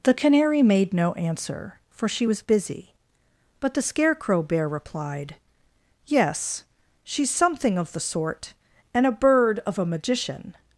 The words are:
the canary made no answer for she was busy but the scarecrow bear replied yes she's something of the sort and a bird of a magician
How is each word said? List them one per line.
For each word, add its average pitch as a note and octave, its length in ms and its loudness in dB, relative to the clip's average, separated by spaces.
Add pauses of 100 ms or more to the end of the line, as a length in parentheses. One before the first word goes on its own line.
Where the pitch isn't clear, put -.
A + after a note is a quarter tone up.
the B3+ 120 4
canary D4 480 4
made G3 320 4
no F3 180 0
answer - 640 -6 (160)
for - 140 -4
she A#3 180 -2
was A3 180 0
busy - 540 -2 (640)
but C4+ 140 -4
the C#4+ 100 -2
scarecrow D4+ 600 0
bear D#3 260 -2
replied D3 680 -10 (720)
yes G3+ 560 0 (400)
she's - 260 -4
something C#4 480 0
of E3+ 140 -4
the E3 80 -10
sort - 540 -6 (400)
and B3 120 2
a C4+ 60 4
bird A#3+ 560 4
of F#3 100 -4
a F#3 80 -2
magician E3+ 680 -4 (220)